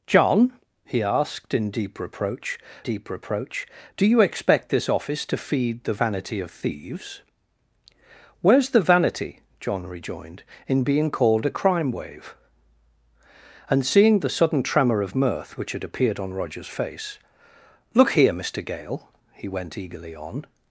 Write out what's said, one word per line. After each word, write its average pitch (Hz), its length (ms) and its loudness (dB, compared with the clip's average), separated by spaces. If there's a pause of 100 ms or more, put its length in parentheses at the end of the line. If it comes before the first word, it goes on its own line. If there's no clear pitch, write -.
"John," 180 520 4 (240)
he 113 200 -2
asked, 123 500 -2
in 107 180 0
deep 101 280 -6
reproach - 580 -6 (260)
deep 107 260 -6
reproach, - 560 -6 (300)
"do 196 100 2
you 233 140 6
expect - 500 2
this 123 200 0
office 135 380 -2
to - 100 -2
feed 120 480 -2
the 113 80 -2
vanity 104 480 -2
of 87 100 -8
thieves?" 85 720 -8 (1200)
"Where's 254 300 4
the 226 100 4
vanity," 160 600 0 (200)
John 95 260 -4
rejoined, 85 560 -10 (240)
"in 135 160 2
being 147 280 2
called 113 340 2
a 143 60 0
crime 170 400 0
wave?" 78 440 -12 (1300)
And 135 160 2
seeing 208 340 6
the 147 100 -2
sudden 156 340 2
tremor 123 380 2
of 98 140 -6
mirth 113 420 -2
which 113 140 -8
had 127 140 -6
appeared 113 340 -2
on 95 140 -6
Roger's 87 360 -8
face, - 500 -8 (760)
"Look 247 160 6
here, 123 220 4
Mister 90 280 -6
Gale," 87 480 -10 (240)
he - 140 -12
went 92 300 -6
eagerly 85 360 -10
on. 80 320 -10 (260)